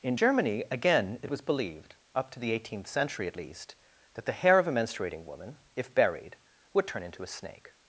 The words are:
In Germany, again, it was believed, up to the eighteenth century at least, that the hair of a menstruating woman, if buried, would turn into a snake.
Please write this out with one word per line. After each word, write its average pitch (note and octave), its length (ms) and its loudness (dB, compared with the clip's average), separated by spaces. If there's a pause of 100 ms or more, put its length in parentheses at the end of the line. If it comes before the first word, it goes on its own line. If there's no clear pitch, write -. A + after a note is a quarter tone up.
In B2 140 0
Germany, G3+ 560 2
again, B2 500 2
it - 80 -10
was B2 140 -4
believed, G2 540 -4 (180)
up C3 180 -2
to - 80 -16
the A#2+ 120 -2
eighteenth A2 360 -4
century C#3 400 -2
at F2 100 -6
least, - 420 -12 (380)
that - 100 -10
the B2+ 80 -2
hair F#3 260 6
of F3 80 4
a D#3 60 0
menstruating F#2 520 -2
woman, E2 320 -12 (200)
if - 180 -6
buried, G2+ 400 2 (380)
would F#3+ 140 2
turn F2+ 180 -8
into F2+ 180 -10
a F#2 60 -10
snake. - 460 -14 (140)